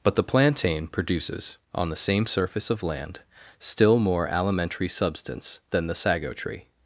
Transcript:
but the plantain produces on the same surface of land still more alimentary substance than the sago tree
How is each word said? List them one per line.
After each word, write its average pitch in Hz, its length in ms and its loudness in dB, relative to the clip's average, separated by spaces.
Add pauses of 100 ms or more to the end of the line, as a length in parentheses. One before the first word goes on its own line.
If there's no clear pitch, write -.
but 98 120 2
the 98 80 2
plantain 95 640 2
produces - 680 -4 (180)
on 87 140 0
the 80 60 -4
same 101 300 2
surface 95 440 -2
of 110 140 -2
land 76 360 -6 (400)
still 113 400 6
more 90 280 2
alimentary 90 600 -2
substance - 720 -4 (100)
than 85 180 0
the 82 80 -4
sago 78 380 0
tree - 320 -10 (200)